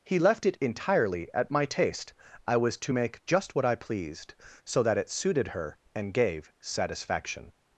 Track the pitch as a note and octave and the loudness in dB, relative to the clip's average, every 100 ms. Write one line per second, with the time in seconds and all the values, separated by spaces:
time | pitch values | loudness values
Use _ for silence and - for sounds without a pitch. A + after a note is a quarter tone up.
0 | - F#3 F3 A3 G3+ - C3 A2 - G3 | 0 4 4 4 0 0 -4 -2 0 2
1 | G#2+ F2+ E2+ - B2 D3 C#3+ - B2 - | 2 -2 -4 -4 0 0 0 2 0 0
2 | - _ - - - A#2+ A#2+ - - B2+ | -14 _ -20 -10 0 2 2 -2 -2 0
3 | A#2 - - F3 - C#3+ B2 A#2 - G#2+ | -2 -4 0 0 0 0 0 -2 -4 -6
4 | D#2+ D#2+ - - - - - C3+ A2+ G2+ | -6 -10 -18 -20 -20 -20 -2 2 4 2
5 | - - F#3 D#3 G#2+ F#2 D2+ - _ G#2+ | 0 -2 0 0 -2 -6 -8 -10 _ -8
6 | G2+ A2 A2+ D#2+ - _ - - F2+ E2+ | -4 0 0 0 -12 _ -8 -4 -4 -4
7 | - E2+ - - - _ _ | -4 -4 -4 -12 -14 _ _